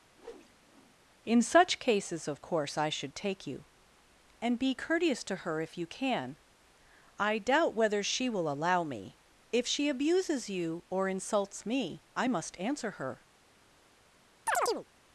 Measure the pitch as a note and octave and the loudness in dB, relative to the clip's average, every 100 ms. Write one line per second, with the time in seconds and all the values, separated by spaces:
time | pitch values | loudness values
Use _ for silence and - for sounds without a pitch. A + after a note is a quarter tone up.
0 | _ - A#4 - - - _ - - _ | _ -20 -18 -18 -20 -20 _ -20 -20 _
1 | _ _ - A#3+ A3+ E4 F4+ - - G#3 | _ _ 4 4 8 6 6 2 2 0
2 | - E3 - C#3 - E3+ D3 - D#3 D3+ | 0 -6 -6 -8 -2 -2 0 -2 -2 -2
3 | C#3 - G3+ G3 - - - - - - | -8 -6 -6 -6 -8 -10 -14 -20 -20 -20
4 | _ _ - - A#3 A#3 C4 B3+ - E4 | _ _ -20 -6 -2 0 0 -2 -2 0
5 | E4+ A#3+ - F#3 F3+ D#3 D#3+ - E3 - | 2 0 -4 -6 -2 -2 -4 -6 -8 -4
6 | C4+ D#3 B2+ C3 _ _ _ - - - | -2 -2 -4 -10 _ _ _ -20 -20 -20
7 | - - G#3 A3 G#3+ C#4+ D#4+ G3+ A3 G#3 | -20 -2 0 0 2 4 4 2 2 2
8 | G3 - B3+ G#3 D#3+ C#3+ E3 F#3 D#3+ A#2+ | -2 -2 -2 0 -2 0 2 2 2 -6
9 | F#2 - _ _ _ A#3 B3 - D4 B3+ | -10 -18 _ _ _ -2 0 0 0 2
10 | C#4+ F4+ F4+ C#4 G#3 F#3 E3 E3+ - F#3 | 2 2 2 -2 -2 -4 -2 -4 -4 -2
11 | F#3+ F#3+ - G#3 G3 - G3+ C4+ F#3 - | 0 -2 0 0 0 -6 -4 -2 -2 -8
12 | _ - A#3 F#3 - - G3 D4 A3 - | _ -2 0 0 -4 -6 -4 -2 -6 -6
13 | C3 - - _ _ - - - _ _ | -8 -8 -16 _ _ -20 -20 -20 _ _
14 | _ _ _ _ - F5+ A#4 D#4 - _ | _ _ _ _ -2 2 2 -2 -8 _
15 | _ | _